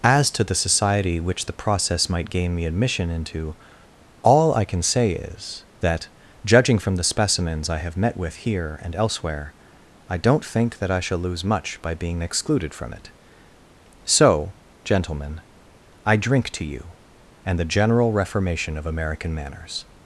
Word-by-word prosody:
As 135 Hz, +3 st, +6 dB
to -, -, +1 dB
the -, -, -3 dB
society 100 Hz, -4 st, +3 dB
which 90 Hz, +3 st, -3 dB
the -, -, -8 dB
process 100 Hz, -4 st, +1 dB
might 85 Hz, -2 st, -3 dB
gain 90 Hz, -1 st, -2 dB
me 85 Hz, -1 st, -3 dB
admission 90 Hz, +1 st, -1 dB
into, 80 Hz, -1 st, -7 dB, 0.7 s
all 155 Hz, +4 st, +7 dB
I 110 Hz, -, +1 dB
can 90 Hz, -2 st, -4 dB
say 120 Hz, +3 st, +3 dB
is, 85 Hz, -, -9 dB, 0.2 s
that, 85 Hz, -1 st, -1 dB, 0.4 s
judging 120 Hz, +1 st, +6 dB
from 95 Hz, +1 st, -2 dB
the 90 Hz, -, -3 dB
specimens 90 Hz, -7 st, +1 dB
I 80 Hz, -, -2 dB
have 85 Hz, +1 st, -8 dB
met 115 Hz, +5 st, 0 dB
with 85 Hz, -4 st, -7 dB
here 85 Hz, -7 st, -4 dB
and 85 Hz, -5 st, -9 dB
elsewhere, 80 Hz, -8 st, -3 dB, 0.6 s
I 90 Hz, -, -3 dB
don't 120 Hz, -, +3 dB
think 115 Hz, 0 st, -2 dB
that 95 Hz, -, -3 dB
I 95 Hz, -1 st, 0 dB
shall 95 Hz, -1 st, -3 dB
lose 90 Hz, 0 st, -5 dB
much 105 Hz, +2 st, -2 dB
by 85 Hz, -, -4 dB
being 85 Hz, +1 st, -6 dB
excluded 85 Hz, -, -1 dB
from -, -, -11 dB
it. -, -, -18 dB, 0.9 s
So, 85 Hz, +7 st, +5 dB, 0.3 s
gentlemen, 80 Hz, -6 st, -2 dB, 0.6 s
I 105 Hz, 0 st, +5 dB
drink 120 Hz, +4 st, +1 dB
to -, -, -6 dB
you 85 Hz, +3 st, -11 dB, 0.5 s
and 95 Hz, -2 st, -1 dB
the 85 Hz, -, -2 dB
general 115 Hz, +7 st, +3 dB
reformation 90 Hz, -5 st, -2 dB
of 75 Hz, -, -9 dB
American 80 Hz, +1 st, -5 dB
manners." 70 Hz, -3 st, -9 dB
90 Hz, 165 wpm, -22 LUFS, 80-105 Hz, 0.9 s, all